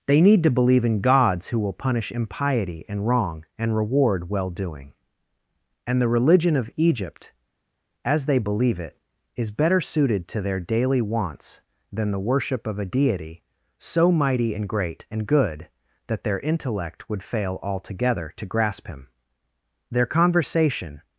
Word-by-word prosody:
They 145 +2 +6
need 200 -1 +7
to 160 - +5
believe 125 0 +4
in 110 -3 +1
gods 120 -8 +4
who 115 - -1
will 100 -2 -2
punish 120 +1 -2
impiety 115 - -3
and 105 +1 -4
wrong 95 -11 0
and 115 -1 -1
reward 110 -5 +1
well 95 -2 -2
doing; 80 -7 -8 0.9
and 125 +1 +1
the 120 - +3
religion 155 +8 +4
of 125 -5 -2
Egypt, 155 - -1 0.7
as 145 +2 +1
they 140 -3 +3
believe 105 -2 0
it, 80 -5 -10 0.4
is 115 -3 -3
better 165 - +2
suited 115 - 0
to 110 - -4
their 95 -1 -2
daily 120 +8 +1
wants 105 -7 -4 0.3
than 105 0 -2
the 100 0 -4
worship 130 -1 -1
of 105 -1 -4
a 100 - -3
deity 90 - -1 0.3
so 170 +1 +2
mighty 130 -8 +1
and 105 0 -4
great 100 -5 -4
and 110 -1 -4
good 95 - +1 0.4
that - - -4
their 100 -2 -1
intellect 115 - -4
would 105 -3 -4
fail 95 -4 -4
altogether 95 -2 -3
to 105 - -7
grasp 110 +1 -1
him." 70 -5 -13 0.8
Their 125 0 +2
conversation 160 - +1
110 Hz, 155 wpm, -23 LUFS, 95-130 Hz, 0.9 s, need